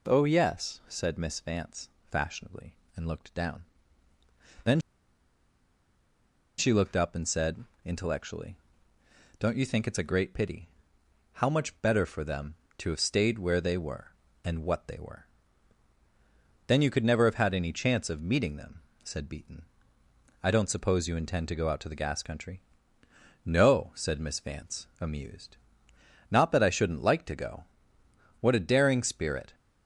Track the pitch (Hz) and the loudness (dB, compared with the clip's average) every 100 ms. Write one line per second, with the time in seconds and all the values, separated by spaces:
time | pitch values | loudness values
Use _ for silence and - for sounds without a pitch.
0 | - 135 147 165 120 82 - - _ - | 4 4 6 4 2 0 -10 -12 _ -4
1 | 87 82 82 - - 85 - - - _ | -4 -2 -4 -4 -6 -6 -6 -14 -18 _
2 | _ 73 76 - - - - _ _ - | _ -4 -4 -8 -14 -16 -18 _ _ -8
3 | 82 78 - - 87 71 - _ _ _ | -6 -6 -8 -4 -4 -6 -18 _ _ _
4 | _ _ _ _ - - 113 147 - _ | _ _ _ _ -20 -4 2 2 0 _
5 | _ _ _ _ _ _ _ _ _ _ | _ _ _ _ _ _ _ _ _ _
6 | _ _ _ _ _ - 131 107 95 92 | _ _ _ _ _ -2 4 4 4 0
7 | 87 85 82 82 80 80 - _ 82 87 | 0 -2 -4 0 -2 -2 -16 _ -6 -4
8 | 87 78 - 82 82 92 _ _ _ _ | -2 -4 -6 -12 -12 -16 _ _ _ _
9 | _ _ _ _ 107 120 131 113 - - | _ _ _ _ -2 0 0 0 -2 -4
10 | 76 92 95 - 104 80 - _ _ _ | 0 0 0 -2 -6 -6 -16 _ _ _
11 | _ _ _ - 127 156 143 _ 107 110 | _ _ _ -2 0 0 -4 _ 2 2
12 | 87 - 76 71 73 78 _ - 92 78 | 0 -4 -6 -6 -8 -14 _ -8 -6 -2
13 | - 104 107 113 90 87 87 90 76 62 | 0 2 2 0 0 2 2 -2 -4 -8
14 | - _ _ _ 87 82 80 87 - - | -12 _ _ _ -4 -4 -2 -4 -4 -12
15 | - - _ _ _ _ _ _ _ _ | -14 -16 _ _ _ _ _ _ _ _
16 | _ _ _ _ _ _ - 131 143 131 | _ _ _ _ _ _ 2 4 4 4
17 | 113 117 117 110 104 92 85 - 127 117 | 4 6 6 4 0 2 -2 -2 0 0
18 | - 78 85 139 90 73 - - _ _ | -2 -6 -2 0 -2 -6 -14 -18 _ _
19 | - - 71 78 - 76 - _ _ _ | -10 -8 -8 -12 -12 -18 -18 _ _ _
20 | _ _ _ _ 95 110 101 92 - 92 | _ _ _ _ 2 2 2 -2 2 2
21 | 85 82 80 87 80 80 80 71 78 76 | 2 -4 -2 -4 -4 -2 -2 -2 -6 -4
22 | 73 76 - 78 - 92 _ _ _ _ | -4 -4 -8 -12 -12 -14 _ _ _ _
23 | _ _ - _ - 82 117 120 - - | _ _ -20 _ 0 6 6 6 0 -8
24 | - 76 76 - - 73 85 - - _ | -4 -4 -4 -6 -8 -10 -12 -14 -14 _
25 | 82 76 67 - - - _ _ _ _ | -6 -6 -10 -16 -20 -20 _ _ _ _
26 | _ - _ 113 165 139 101 - 98 76 | _ -20 _ 2 4 6 4 4 0 2
27 | 85 165 - - - - - _ _ _ | 2 2 -2 -6 -6 -8 -20 _ _ _
28 | _ _ _ _ 117 123 82 127 139 127 | _ _ _ _ 4 4 4 4 4 2
29 | - - 80 67 - _ _ _ | -2 -4 -4 -4 -8 _ _ _